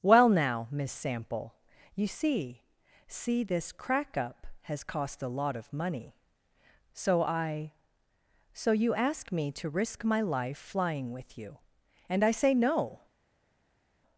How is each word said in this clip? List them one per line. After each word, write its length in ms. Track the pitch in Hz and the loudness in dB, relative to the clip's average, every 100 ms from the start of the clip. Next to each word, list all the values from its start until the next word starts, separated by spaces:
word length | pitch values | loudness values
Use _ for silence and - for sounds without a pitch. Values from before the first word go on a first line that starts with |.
"Well 260 | 185 226 247 | 8 8 8
now, 380 | 190 139 117 117 | 6 4 -2 -4
Miss 200 | 143 139 | -4 -4
Sample, 600 | - 143 120 110 113 113 _ _ - - | -4 -4 -4 -4 -6 -6 _ _ -20 -12
you 140 | - 208 | -4 -4
see 560 | - 311 254 127 123 _ _ _ - - | -2 0 0 -4 -10 _ _ _ -20 -18
see 360 | - - 240 | -8 -2 -2
this 300 | 214 175 - | 0 -2 -2
crack 440 | - - 262 196 - | -12 -2 0 0 -4
up 300 | 123 - - - | -4 -6 -14 -14
has 240 | - 147 | -8 -8
cost 360 | - 156 139 - | -4 -4 -4 -6
a 60 | 127 | -6
lot 280 | 127 143 | -2 -4
of 160 | 120 - | -4 -8
money. 440 | 143 175 139 113 _ _ _ _ _ _ _ _ | -6 -4 -4 -10 _ _ _ _ _ _ _ _
So 300 | - - 175 | -4 2 2
I," 520 | 151 165 160 151 156 _ _ _ _ _ _ _ _ | 2 0 -2 -4 -8 _ _ _ _ _ _ _ _
"So 200 | - 226 | -4 0
you 240 | 220 233 | 2 2
ask 360 | 214 254 320 - | 2 0 -2 -4
me 200 | 170 143 | -2 -2
to 180 | - 160 | -4 -4
risk 340 | 160 226 - | -2 -4 -2
my 180 | 220 220 | 0 0
life 360 | 208 135 123 143 | 0 -2 -2 -6
flying 540 | - 196 175 147 123 | -6 -2 -2 -2 -4
with 260 | 127 - - | -8 -12 -14
you. 220 | 104 - _ _ _ _ - | -14 -14 _ _ _ _ -2
And 160 | 190 | 2
I 60 | 214 | 2
say 240 | 226 277 | 4 4
'No! 460 | 254 240 311 120 107 _ _ _ _ _ _ _ _ _ _ _ | 4 4 2 -2 -8 _ _ _ _ _ _ _ _ _ _ _